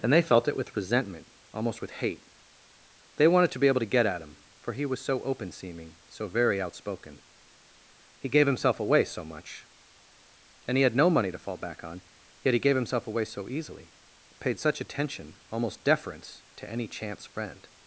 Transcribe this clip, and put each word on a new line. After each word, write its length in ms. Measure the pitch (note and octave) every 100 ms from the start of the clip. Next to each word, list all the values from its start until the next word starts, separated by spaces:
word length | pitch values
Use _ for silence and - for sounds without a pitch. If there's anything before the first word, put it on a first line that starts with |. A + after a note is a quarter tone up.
And 100 | A#2+
they 100 | D#3
felt 260 | E3 A#2+ -
it 100 | -
with 180 | -
resentment, 520 | A2 F#2+ A#2+ A#2+ E2 D#2+ - _
almost 260 | G#2+ A2+ G#2+
with 120 | G2+
hate. 360 | - A#2 E2+ - - _ _ _ - - _ - -
They 100 | D#3
wanted 240 | F3+ F3+
to 80 | B2+
be 80 | C#3
able 140 | B2
to 160 | A2 B2
get 100 | A2
at 160 | F2
him. 160 | D2+ D2+ - -
For 140 | -
he 100 | A2+
was 160 | C#3+ B2+
so 220 | - C3
open 300 | C3+ C3 F#2+
seeming, 420 | - F#2 E2+ D#2+ D#2+ -
so 200 | - G#2
very 320 | G#2+ A#2+ G2
outspoken. 640 | F2+ - - F#2+ D2+ C#2+ _ _ - - _ - _ - _ _
He 100 | C3
gave 180 | D3 C#3
himself 320 | C3 C3 -
away 260 | G#2+ D3
so 200 | G2+ -
much. 420 | D#2+ D#2 - - - _ _ _ _ _ _ _ _ - -
And 80 | C3
he 60 |
had 120 | C3
no 140 | A#2 E3
money 220 | D3+ F#2+
to 80 | E2+
fall 180 | - F#2
back 260 | F2 D#2+
on. 200 | E2 F2+ - - - -
Yet 120 | C3
he 60 | A#2+
gave 160 | C#3 C3
himself 300 | A#2 B2 A#2
away 180 | A2
so 240 | A2 - G2+
easily, 420 | C3+ C#3 D#2 - _ _ _ _ -
paid 200 | B2+ A2
such 220 | D#3 -
attention, 560 | A2+ - D3 - D#2 - -
almost 320 | A2+ A#2 -
deference 600 | - D3+ F#2+ D2+ - - _ -
to 160 | -
any 140 | A#2 A2+
chance 400 | - G#2+ G2 -
friend. 420 | - G#2 - - _